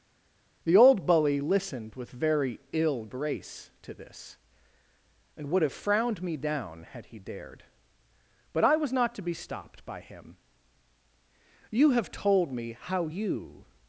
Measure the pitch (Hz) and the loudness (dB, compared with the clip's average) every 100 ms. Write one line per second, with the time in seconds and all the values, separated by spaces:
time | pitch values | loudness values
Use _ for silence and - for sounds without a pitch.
0 | _ _ _ _ _ _ 165 185 254 220 | _ _ _ _ _ _ 4 8 8 8
1 | 151 165 147 143 143 196 - 127 110 127 | 4 4 4 0 0 0 -2 -10 -10 -10
2 | 120 123 156 156 135 117 _ 160 160 131 | -12 -4 0 2 0 -4 _ -2 0 -2
3 | 110 127 151 117 - - - _ - - | -6 -6 -4 -4 -8 -18 -20 _ -16 -14
4 | - - - - _ _ _ _ _ _ | -16 -16 -20 -20 _ _ _ _ _ _
5 | _ _ _ - 143 180 151 - - 208 | _ _ _ -12 -2 0 0 -2 -2 0
6 | 240 175 180 151 151 151 92 82 82 123 | 0 -2 -4 -4 -4 -4 -6 -12 -14 -14
7 | - 110 95 98 69 67 - _ _ _ | -14 -14 -10 -10 -12 -16 -20 _ _ _
8 | _ _ _ _ _ 160 226 311 285 254 | _ _ _ _ _ 2 4 4 0 0
9 | 233 - 170 165 - 107 170 - - 95 | 0 -2 -6 -6 -8 -10 -10 -16 -12 -12
10 | - 90 - 92 _ _ _ _ _ _ | -12 -18 -18 -20 _ _ _ _ _ _
11 | _ _ _ _ _ _ _ 220 302 240 | _ _ _ _ _ _ _ 4 4 4
12 | 190 - 202 196 160 123 117 113 - 185 | 0 -2 2 4 2 -2 -6 -8 -4 -2
13 | 160 170 214 127 78 73 - _ | -2 -2 -2 -2 -6 -16 -20 _